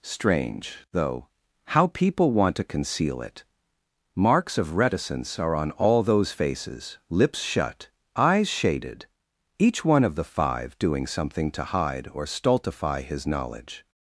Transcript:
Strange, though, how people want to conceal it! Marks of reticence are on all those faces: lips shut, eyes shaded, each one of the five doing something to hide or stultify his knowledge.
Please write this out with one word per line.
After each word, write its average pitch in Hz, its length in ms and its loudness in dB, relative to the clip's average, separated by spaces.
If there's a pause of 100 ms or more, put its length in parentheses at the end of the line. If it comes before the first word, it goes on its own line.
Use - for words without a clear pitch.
Strange, - 880 -2
though, 67 340 -2 (380)
how 160 200 4
people 180 460 2
want 98 240 4
to 101 80 -4
conceal 71 580 -2
it! - 220 -14 (720)
Marks 120 420 2
of 80 160 -2
reticence 85 640 -2
are 82 160 0
on 76 200 -2
all 113 280 4
those 104 300 2
faces: - 680 -6 (140)
lips 104 260 2
shut, - 540 -4 (260)
eyes 185 320 2
shaded, 65 560 -2 (540)
each 226 260 2
one 147 200 6
of 87 100 0
the 80 100 -4
five 62 540 -4
doing 71 280 0
something 78 460 -2
to 73 120 -6
hide 69 500 -4
or 73 140 -6
stultify 85 760 -2
his 71 260 -6
knowledge. 62 580 -6 (180)